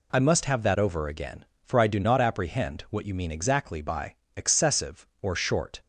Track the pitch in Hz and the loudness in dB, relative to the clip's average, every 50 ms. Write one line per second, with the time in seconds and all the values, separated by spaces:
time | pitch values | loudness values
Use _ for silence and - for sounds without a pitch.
0 | _ _ - 131 131 143 170 - - 143 139 120 107 104 92 98 104 101 87 80 | _ _ 0 2 4 4 4 2 2 0 -2 2 2 2 2 4 2 0 0 -2
1 | 76 73 76 78 73 64 - - - _ _ _ _ - - 123 113 107 104 101 | -4 -4 -6 -8 -10 -10 -10 -16 -20 _ _ _ _ 2 4 4 4 4 2 2
2 | 92 107 123 131 123 117 - - 92 80 - 127 107 71 73 78 - - - 104 | 2 4 4 4 4 2 0 -2 -6 -4 -2 -4 -4 -4 -6 -12 -10 -8 -6 -6
3 | - 101 95 92 90 82 78 80 85 123 135 143 - - 90 78 73 - 82 76 | -6 -4 -4 -4 -4 -4 -6 -4 -2 0 0 0 -2 -4 -10 -8 -6 -6 -6 -6
4 | - - - _ _ _ _ - - - - - 170 151 - - - 67 - - | -6 -10 -12 _ _ _ _ -4 0 0 2 4 2 2 2 0 -4 -6 -12 -16
5 | - _ _ _ - 98 87 - - - - 90 64 - - - _ | -20 _ _ _ -4 -2 -2 -2 -2 0 0 -2 -2 -4 -12 -20 _